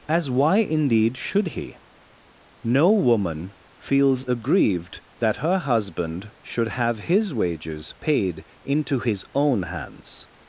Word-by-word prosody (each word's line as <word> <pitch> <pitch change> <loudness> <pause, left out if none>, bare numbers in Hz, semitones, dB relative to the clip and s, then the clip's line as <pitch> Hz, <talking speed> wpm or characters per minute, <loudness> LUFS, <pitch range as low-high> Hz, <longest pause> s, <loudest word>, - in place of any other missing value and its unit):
As 160 -1 +1
why 145 +9 +4
indeed 140 - +2
should 195 +8 -1
he? - - -8 0.9
No 140 - +4
woman 100 - +1 0.2
feels 135 -2 +2
aggrieved 115 - +1 0.2
that - - +1
her 175 +7 +1
husband 100 - -2
should 115 0 -3
have 120 +3 -1
his 200 -2 +2
wages 80 - -3
paid 95 - 0 0.2
into 140 -2 0
his 110 -6 -2
own 140 -8 +2
hands. 85 -4 -4
125 Hz, 120 wpm, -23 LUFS, 95-150 Hz, 0.9 s, why